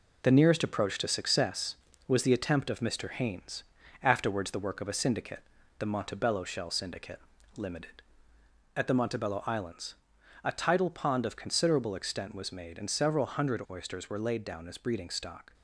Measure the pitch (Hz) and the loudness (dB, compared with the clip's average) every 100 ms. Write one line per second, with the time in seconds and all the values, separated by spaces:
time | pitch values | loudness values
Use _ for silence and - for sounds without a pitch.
0 | _ _ 127 131 160 165 - - 101 - | _ _ 8 10 10 6 2 2 0 0
1 | - - - - 107 - - - _ - | -2 -2 0 2 2 -2 -8 -10 _ -20
2 | - 127 131 123 - 143 127 107 113 - | 2 2 6 2 4 2 2 -2 -2 -2
3 | - - 120 92 - - - _ - - | -8 -4 -4 -4 -10 -14 -14 _ -20 0
4 | 135 123 113 98 95 101 98 - 98 - | 2 4 2 0 -2 -4 -4 -4 -6 0
5 | 139 98 - 98 - - - _ 107 104 | 0 0 -4 -16 -16 -20 -20 _ -4 -4
6 | - 101 120 101 90 - 85 - 95 85 | -4 -2 0 0 -4 -8 -4 -6 -6 -10
7 | - - _ _ - - 98 85 - - | -12 -16 _ _ -16 -8 -6 -6 -12 -20
8 | _ - - - _ _ _ - 139 131 | _ -20 -20 -20 _ _ _ -4 2 2
9 | 117 117 107 101 - 113 87 - - - | 2 0 -2 -2 -2 -2 -4 -10 -16 -16
10 | _ _ - - 143 - - 180 180 - | _ _ -20 -4 -4 0 2 2 2 0
11 | 147 127 113 - 101 - 170 151 113 95 | 0 2 0 -6 -4 2 4 4 0 -6
12 | - - 101 98 95 92 85 85 104 - | -6 -6 -8 -8 -10 -10 -12 -8 -4 0
13 | 147 156 117 - 143 110 101 92 - 92 | 2 2 0 0 0 -2 -4 -10 -8 -10
14 | - 104 110 117 101 82 85 - 123 113 | -6 -4 -2 -2 -4 -10 -12 -8 -4 -4
15 | 87 - 87 85 - _ | -4 -8 -8 -14 -20 _